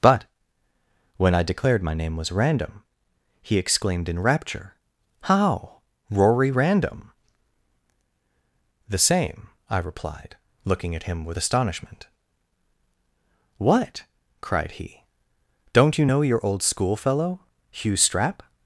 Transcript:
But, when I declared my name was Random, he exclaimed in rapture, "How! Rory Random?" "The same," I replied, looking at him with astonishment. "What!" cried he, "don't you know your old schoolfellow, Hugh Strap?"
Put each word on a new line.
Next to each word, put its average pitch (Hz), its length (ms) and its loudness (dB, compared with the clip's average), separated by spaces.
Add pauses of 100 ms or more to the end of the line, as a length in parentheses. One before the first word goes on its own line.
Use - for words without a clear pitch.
But, 131 240 6 (920)
when 92 180 4
I 87 80 2
declared 110 400 0
my 80 100 -4
name 80 240 -4
was 80 140 -8
Random, 113 520 -2 (580)
he - 160 0
exclaimed 87 520 -2
in 87 100 -4
rapture, 110 560 -2 (460)
"How! 196 600 0 (280)
Rory 113 420 4
Random?" 156 640 0 (1800)
"The 104 100 -4
same," - 520 0 (200)
I 101 80 -2
replied, 85 600 -10 (260)
looking 87 320 -4
at 80 80 -10
him 82 220 -6
with 82 120 -8
astonishment. - 720 -4 (1500)
"What!" 185 480 0 (360)
cried 80 320 -4
he, - 320 -16 (680)
"don't 147 260 4
you 151 80 4
know 139 160 2
your 123 240 0
old 98 180 -2
schoolfellow, 135 800 -2 (300)
Hugh 101 260 -4
Strap?" 117 460 0 (240)